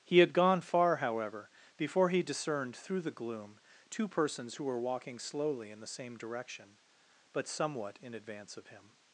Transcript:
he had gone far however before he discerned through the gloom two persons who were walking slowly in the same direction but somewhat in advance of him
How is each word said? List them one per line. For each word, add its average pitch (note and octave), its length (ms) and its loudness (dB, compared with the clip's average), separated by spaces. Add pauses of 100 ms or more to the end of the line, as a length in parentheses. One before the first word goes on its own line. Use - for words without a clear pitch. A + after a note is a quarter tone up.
he F3 160 8
had F3 140 8
gone F3+ 280 6
far F3 360 4
however A2 520 -2 (280)
before F3+ 320 2
he F3 140 2
discerned C#3 520 -4
through F#3+ 260 -4
the D#3+ 100 -4
gloom A2 480 -8 (300)
two A3 180 -2
persons C#3 480 -2
who D3+ 80 -8
were B2+ 160 -2
walking B2 380 -4
slowly C#3+ 520 -4
in G#2+ 100 -14
the A2 60 -12
same A#2+ 320 -12
direction A2+ 600 -10 (540)
but C3+ 160 -2
somewhat C3 520 -4
in B2 140 -14
advance G#2 420 -12
of G#2+ 120 -16
him G#2 240 -20 (220)